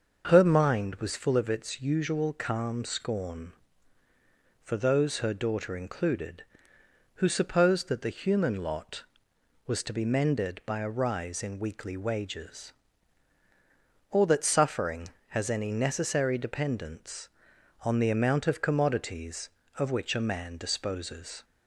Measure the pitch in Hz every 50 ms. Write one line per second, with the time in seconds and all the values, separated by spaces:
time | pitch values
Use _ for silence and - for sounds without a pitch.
0 | _ _ _ _ - - 165 180 185 180 156 156 151 143 127 104 101 98 95 -
1 | 110 98 - - - 143 127 123 104 107 110 110 - - - - 127 139 151 160
2 | 151 151 156 151 156 156 143 - - - 113 113 117 117 117 120 117 - - -
3 | - - 113 101 92 87 82 82 82 87 - _ _ _ _ _ _ _ _ _
4 | _ _ _ _ _ _ _ _ _ _ _ _ _ - 117 104 120 127 135 143
5 | 147 147 - - 123 110 104 98 - 113 110 104 - - 92 90 90 95 - -
6 | 175 170 135 80 78 82 85 - - _ _ - _ - - - _ _ _ _
7 | _ _ _ - 190 175 - - 180 - - 175 175 180 190 180 - - 131 117
8 | - 120 - - - 190 202 202 180 135 104 95 90 80 78 80 - - - -
9 | - _ _ _ _ _ _ _ _ _ _ _ _ - 120 - - - 107 117
10 | 110 113 123 135 143 151 147 117 98 92 92 - _ - 107 107 107 107 110 123
11 | 131 123 110 90 85 87 90 - - 101 98 95 107 110 - - - 98 92 95
12 | 98 117 113 107 104 95 - 82 82 - - - - - _ _ _ _ _ _
13 | _ _ _ _ _ _ _ _ _ _ _ _ _ _ _ _ _ _ _ _
14 | _ _ - 196 202 170 156 143 - - - 156 151 147 - - 95 85 80 82
15 | 85 82 - _ _ _ - 113 104 113 117 107 107 104 104 110 127 135 - -
16 | 127 - - 147 139 131 127 123 123 117 - - 147 147 127 101 87 78 80 -
17 | _ - - - - - _ _ _ - _ _ _ _ _ _ - 117 117 117
18 | 117 113 110 110 120 127 139 147 - 165 - - - - 151 147 147 147 123 113
19 | - - 92 82 82 82 80 - - - _ _ _ _ _ - 143 135 131 113
20 | - - - 120 113 110 98 87 87 87 85 82 - - - - - 104 95 90
21 | 87 - 85 82 82 - - - - _ _ _ _